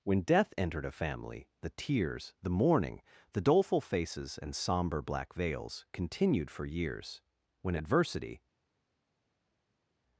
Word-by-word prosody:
When 95 -1 +2
death 185 +6 +5
entered 85 -6 -2
a 70 - -5
family, - - -6
the - - -6
tears, 60 - -2
the 95 - -4
mourning, 90 - +4 0.3
the - - 0
doleful 185 +7 +6
faces 75 -5 -4
and 70 -2 -8
somber 90 -3 0
black 70 - -5
veils 80 -7 -4
continued 90 - +1
for 75 - -7
years. 80 +2 -5 0.4
When 90 -2 -1
adversity 80 -1 +1
85 Hz, 125 wpm, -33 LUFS, 75-95 Hz, 0.4 s, doleful